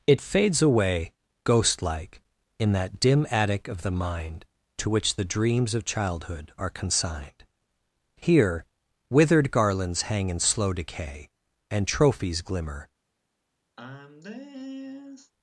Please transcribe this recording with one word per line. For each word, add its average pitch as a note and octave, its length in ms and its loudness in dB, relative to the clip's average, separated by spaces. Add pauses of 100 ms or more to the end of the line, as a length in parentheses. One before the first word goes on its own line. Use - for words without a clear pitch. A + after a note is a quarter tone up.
It C#3+ 120 6
fades F#3+ 440 2
away, F#2+ 500 2 (300)
Ghost - 380 2
like, D#2+ 400 -6 (380)
in G#2+ 120 2
that F#2+ 280 -2
dim C#3+ 300 4
attic G#2 380 0
of F2 160 -10
the G2 80 -2
mind E2+ 540 -6 (340)
To - 100 -2
which G#2+ 260 0
the G2+ 100 -2
dreams A#2 500 0
of A2+ 100 -4
childhood E2+ 720 -6
are F#2 140 -6
consigned. E2 760 -4 (720)
Here, G#2 500 4 (460)
withered D3+ 400 4
garlands F#2+ 520 0
hang G2 260 -2
in F2 100 -4
slow G2 340 0
decay, D2+ 560 -10 (400)
And G2+ 180 -2
trophies F#2+ 540 0
glimmer D#2+ 480 -8 (2500)